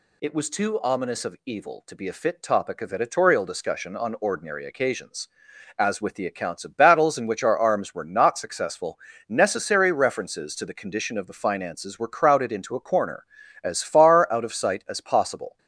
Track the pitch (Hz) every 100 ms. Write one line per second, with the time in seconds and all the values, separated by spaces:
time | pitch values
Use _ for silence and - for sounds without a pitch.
0 | _ _ 151 151 147 - 214 214 127 131
1 | 123 117 110 87 - 107 73 55 - 87
2 | 92 - 160 175 - 113 - - 104 95
3 | 117 - 185 131 90 92 - 78 87 101
4 | 117 110 104 87 80 73 71 - 131 120
5 | - - - _ - - - - 101 95
6 | 101 - 87 - 95 87 82 - 151 160
7 | 156 139 113 110 120 90 113 104 95 85
8 | 80 98 156 - - - 85 - 82 -
9 | - - _ 117 202 226 - 202 185 147
10 | 127 - 92 90 76 - 92 - 98 104
11 | - 110 90 - 110 101 90 80 98 -
12 | 113 - 156 143 123 104 92 127 - 185
13 | 101 - _ - - - 92 85 - 156
14 | 160 170 - 117 113 - 107 95 - 107
15 | - 120 95 92 - _